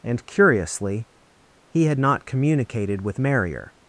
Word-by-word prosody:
And, 120 0 -5
curiously, 105 - +2 0.6
he 165 -1 +2
had 150 -3 +1
not 135 +1 +2
communicated 130 -8 -1
with 105 +5 -6
Marrier. 120 - -1
120 Hz, 125 wpm, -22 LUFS, 100-140 Hz, 0.6 s, curiously